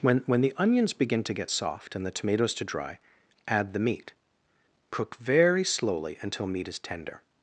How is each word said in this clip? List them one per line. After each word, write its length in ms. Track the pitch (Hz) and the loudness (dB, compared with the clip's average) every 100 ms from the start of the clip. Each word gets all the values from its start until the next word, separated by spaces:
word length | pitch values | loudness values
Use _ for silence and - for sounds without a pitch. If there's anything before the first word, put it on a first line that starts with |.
When 220 | 135 127 | 4 2
when 160 | 127 123 | 2 2
the 120 | 135 - | 2 2
onions 360 | 202 247 220 | 2 4 2
begin 300 | - 120 113 | 0 0 2
to 80 | 110 | 0
get 180 | 101 90 | -4 -4
soft 440 | - 87 76 - | -2 -4 -6 -8
and 140 | 98 92 | -6 -4
the 40 | |
tomatoes 420 | - 104 107 113 | -4 0 2 0
to 120 | - | -2
dry, 340 | 98 78 69 82 _ _ _ _ - | -6 -6 -6 -12 _ _ _ _ -2
add 240 | 107 101 | -2 0
the 80 | 101 | 0
meat. 320 | 113 101 - _ _ _ _ _ _ _ _ | -2 -2 -10 _ _ _ _ _ _ _ _
Cook 260 | - 110 - | -6 -6 -6
very 480 | 120 143 170 185 | 2 6 6 4
slowly 520 | 185 - 113 85 78 76 | 0 0 0 0 -4 -6
until 260 | 101 - 95 | -8 -4 -4
meat 220 | 92 90 | -4 -4
is 100 | - | -10
tender. 420 | - 85 78 - _ _ | -10 -10 -10 -14 _ _